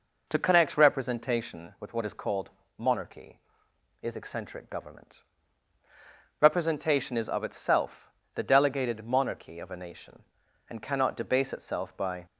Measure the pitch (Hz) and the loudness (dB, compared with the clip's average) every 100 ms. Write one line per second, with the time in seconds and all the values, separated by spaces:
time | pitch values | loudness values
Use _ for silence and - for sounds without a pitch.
0 | _ _ _ 151 - 175 156 - 147 135 | _ _ _ -2 6 6 4 6 6 6
1 | 127 120 - 120 113 82 85 - 107 117 | -4 -4 0 0 -2 -12 -14 -12 -6 -4
2 | 104 - 120 98 95 _ _ - 123 113 | -4 -4 -2 -2 -4 _ _ -4 0 0
3 | 87 - - - _ _ _ _ _ _ | -4 -14 -18 -20 _ _ _ _ _ _
4 | 117 110 - 117 104 - - 90 78 73 | -8 -6 -6 -8 -6 -12 -8 -10 -8 -18
5 | - - _ _ _ _ _ _ _ - | -20 -20 _ _ _ _ _ _ _ -20
6 | - - _ _ 151 175 160 151 160 143 | -20 -20 _ _ 4 6 0 -2 2 0
7 | - 120 110 104 101 - - 143 69 - | 2 -2 -2 -4 -4 -6 2 2 2 -10
8 | - _ _ - 110 135 143 131 123 107 | -20 _ _ -8 2 4 4 0 -4 -4
9 | 113 131 127 95 - 85 87 90 87 82 | -2 0 0 -4 -10 -12 -10 -8 -10 -12
10 | - - _ _ _ _ _ 117 - 139 | -18 -20 _ _ _ _ _ -10 -4 0
11 | 135 - 110 127 135 - - 92 92 - | 0 0 0 2 2 -6 -4 -4 -4 -4
12 | 95 90 87 | -4 -4 -10